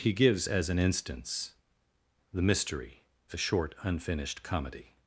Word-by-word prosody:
He 110 - +3
gives 115 -5 +6
as 95 -3 +1
an 90 - +1
instance 90 +1 -1 0.8
"The 90 - -3
Mystery, 95 +2 +1 0.3
a - - -6
short - - 0
unfinished 85 -4 -3
Comedy." 65 -1 -6
90 Hz, 130 wpm, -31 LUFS, 85-95 Hz, 0.8 s, gives